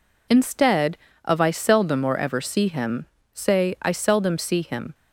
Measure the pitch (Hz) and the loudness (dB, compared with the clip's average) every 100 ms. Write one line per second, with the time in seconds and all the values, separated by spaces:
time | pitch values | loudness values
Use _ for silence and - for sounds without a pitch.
0 | _ _ _ 240 254 - 269 175 151 175 | _ _ _ 2 2 2 2 4 0 -4
1 | _ _ - 165 165 165 - 220 180 135 | _ _ -2 2 2 0 2 2 4 0
2 | 135 131 143 127 - 208 202 151 117 120 | 0 -2 -2 -4 -4 -2 -2 -2 -4 -4
3 | 160 _ _ - - 190 185 - - 175 | -8 _ _ -6 0 0 0 -4 -6 -2
4 | - 214 190 165 - 175 165 120 - - | 0 0 0 -4 -2 -4 -4 -8 -8 -16
5 | _ | _